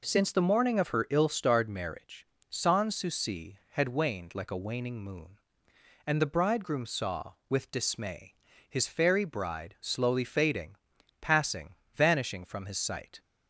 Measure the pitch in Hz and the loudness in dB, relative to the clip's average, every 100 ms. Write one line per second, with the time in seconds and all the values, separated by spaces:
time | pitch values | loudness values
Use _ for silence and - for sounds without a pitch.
0 | - 196 196 190 175 214 247 220 175 117 | 2 2 4 2 4 4 4 2 0 0
1 | - 147 156 - 131 117 110 98 87 - | 2 2 2 2 4 4 2 -4 -6 -8
2 | - - _ _ _ - 175 185 214 - | -14 -20 _ _ _ 0 4 4 2 -2
3 | 180 - - 90 82 98 _ - 139 127 | -4 -4 -4 -4 -8 -16 _ -2 0 0
4 | 156 95 87 95 92 92 101 120 123 117 | -2 -4 -8 -8 -6 -6 -4 -6 -6 -6
5 | 98 92 82 98 _ _ _ _ _ _ | -8 -10 -12 -20 _ _ _ _ _ _
6 | - 151 147 170 190 233 190 143 117 - | -2 0 2 2 2 0 -2 -4 -4 -4
7 | 101 85 - _ _ 135 - 123 - - | -4 -4 -8 _ _ 0 0 -4 -4 -4
8 | 104 87 98 _ _ - _ 131 - - | -6 -8 -14 _ _ -20 _ -2 -2 2
9 | 165 190 196 107 90 80 85 - - - | 4 4 0 -4 -4 -4 -10 -12 -8 0
10 | 123 127 120 - 156 117 80 - _ _ | 2 2 0 0 2 0 -8 -18 _ _
11 | _ _ - 156 147 92 73 - _ - | _ _ 2 2 2 -6 -10 -20 _ 4
12 | 156 160 123 92 87 101 95 98 - 87 | 4 4 0 -8 -8 -10 -6 -4 -4 -6
13 | - - _ _ | -10 -20 _ _